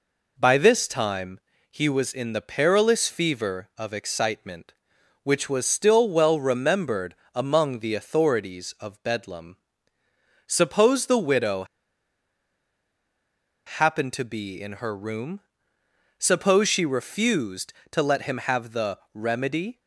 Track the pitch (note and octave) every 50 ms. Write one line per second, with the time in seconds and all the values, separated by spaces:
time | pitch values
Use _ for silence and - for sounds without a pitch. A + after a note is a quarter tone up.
0 | _ _ _ _ _ _ _ - B2+ B2+ C3 C#3 D3+ A3 B3 A3+ - - - C3+
1 | A2+ G#2 G2 F#2+ F#2 F#2 F#2+ F#2+ _ _ _ _ _ _ _ - D3+ D3+ C3+ C3+
2 | C3 - - C3 A#2+ A#2 A2 G#2+ - - - - C#3+ E3+ F#3+ G#3 G#3+ A3+ A#3 A3
3 | - - - - E3+ E3 D3 A2+ A2+ G2 F#2 F#2 F#2 _ _ - A2 G#2+ G#2+ G#2
4 | - - - - A#2 A2 G#2+ _ _ G2 F2 E2+ - - _ _ _ _ _ _
5 | _ _ _ _ _ C3+ C#3+ C#3+ - - C#3 B2+ A#2+ - - - - G#3 A3 A3+
6 | A#3+ G#3+ E3 D#3+ D#3 D#3 D#3+ D3+ C3+ C3+ B2 B2 C3 D3 F3+ G3+ F3 B2+ A2 G2
7 | F#2 F2+ - _ _ _ _ B2 C3 C#3 D3 D#3+ D#3 C#3 B2+ A2+ A2 A2+ G#2+ G2+
8 | - - - D#3 D#3+ D#3 B2+ A2 G2 F#2+ F#2 F2+ F2+ - - _ G#2+ G#2 G2+ _
9 | _ A#2+ A#2 A2+ - G2 F2+ E2 E2 E2 F#2 _ _ _ _ _ _ _ _ _
10 | _ _ _ _ _ _ _ _ _ - - - F3 E3+ - G3 G#3+ A#3+ C4+ B3+
11 | - - B3+ A#3+ F3+ C3+ C#3 B2 A#2 G#2 G2 F#2+ F#2+ - _ _ _ _ _ _
12 | _ _ _ _ _ _ _ _ _ _ _ _ _ _ _ _ _ _ _ _
13 | _ _ _ _ _ _ _ _ _ _ _ _ _ - - - D#3 D#3+ - -
14 | C#3 B2+ - - B2+ A2 A#2 G#2+ G#2 G2 F#2+ F#2 G2 G#2 G2+ G2 A#2+ A2+ G#2 G2
15 | G2+ A2 A2 A2 A#2+ D3+ F#3+ G3+ _ _ _ _ _ _ _ _ _ _ _ _
16 | _ _ _ _ - - F#3 E3 - G3 F#3 G3 G#3+ G3 - - F3 D3 C3 B2
17 | - - - - A3 A#3+ A3+ D#3+ A#2 G2 F#2 F#2 - - _ - _ _ - E3+
18 | D3 C#3+ C#3+ - - - C3 A#2+ - - B2+ B2 A#2 A#2 A2 A#2 G#2+ G2+ F#2 _
19 | _ _ _ G#2+ G#2+ A2+ A#2 A#2+ C3+ C3+ D3 D#3+ F3+ A3+ B3 _ _